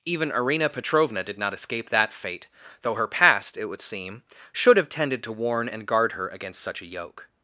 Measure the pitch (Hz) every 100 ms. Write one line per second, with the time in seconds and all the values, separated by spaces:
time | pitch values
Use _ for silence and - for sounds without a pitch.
0 | 165 170 156 101 123 156 151 131 - 156
1 | 151 104 92 101 101 98 - 117 - 113
2 | 107 - 98 90 - _ - - 120 110
3 | 110 - 180 104 - - 107 98 - 101
4 | 92 110 _ - - - 247 214 151 -
5 | 147 127 113 110 117 117 117 110 107 113
6 | 113 95 92 95 98 90 101 - 87 87
7 | 85 - - _